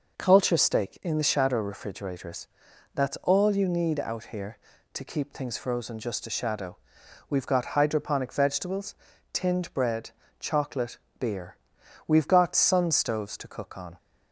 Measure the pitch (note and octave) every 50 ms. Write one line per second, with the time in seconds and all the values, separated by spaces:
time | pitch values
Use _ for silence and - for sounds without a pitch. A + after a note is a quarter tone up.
0 | _ _ _ - - F#3+ F#3 G3 - - F3 D3+ - - B2+ A#2 G2+ - - -
1 | - F3 D#3 D#3 D3+ - - D3 C3+ C3+ B2+ A2+ G#2 G2+ G2+ - - G#2+ F#2 -
2 | G2+ F#2+ F2+ F2 - F2 E2+ - - _ _ _ _ - - - _ _ _ C3+
3 | C#3 C3+ - - - - F#3+ G3 G3+ G#3+ G3+ G3 G3 F3+ F3 E3+ E3+ E3 D#3 C3
4 | - - A#2 A2+ - - - G#2 G2 G#2 A2 _ _ - - _ _ _ _ -
5 | C3 - - D3+ C#3 - - - C3+ B2 A#2 - - C3 B2 B2 A#2 - A2+ A2
6 | - A#2+ A2 - - A2+ - - - A2+ G#2+ G#2+ G2+ F2 - _ _ _ _ -
7 | - - - - - _ C#3+ C3+ - - C#3 B2+ - - - D3 D3 D3+ D#3 D3
8 | - - D3 C3+ C3 - - - C#3 C#3+ - - - F3 F#3+ G3 G3+ - - _
9 | - - _ _ _ _ - - - F3+ F3+ F3+ F3+ - _ C#3 B2+ A#2+ A2+ A2+
10 | A#2 - _ _ _ _ _ _ - - - D3 C#3+ - - C3+ A#2+ A#2+ - _
11 | _ _ _ _ - A#2 G#2 F#2+ F2 F#2+ - _ _ _ _ _ _ - - -
12 | _ - D#3 D#3 D3 - F#3+ F3+ F3+ E3+ - - - - F#3+ F3+ F3+ E3+ D3+ -
13 | - - A2+ G#2+ G#2 G2+ - - - - - - G2+ _ - G2 F#2 F2 E2+ -
14 | _ _ _ _ _ _